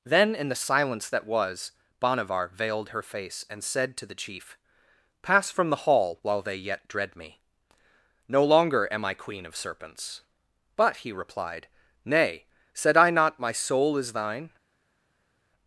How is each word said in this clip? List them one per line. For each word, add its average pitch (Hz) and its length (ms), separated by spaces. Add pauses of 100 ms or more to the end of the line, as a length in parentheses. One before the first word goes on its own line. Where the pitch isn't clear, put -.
Then 202 320
in 143 160
the 127 60
silence 135 540
that 110 180
was, 101 460 (280)
Bhanavar 98 480
veiled 107 420
her 110 120
face - 460
and 107 140
said 131 340
to 110 100
the 101 80
Chief, - 420 (680)
'Pass 190 280
from 170 200
the 143 140
hall 104 380
while 104 180
they 98 140
yet 95 320
dread 98 300
me. 80 240 (880)
No 139 160
longer 147 480
am 107 120
I 98 100
Queen 98 300
of 80 120
Serpents.' - 680 (540)
But 214 200
he 120 140
replied, 87 560 (380)
'Nay! 120 420 (260)
said 151 240
I 175 140
not 160 300
my 120 100
soul 143 460
is 120 160
thine?' 113 380 (1160)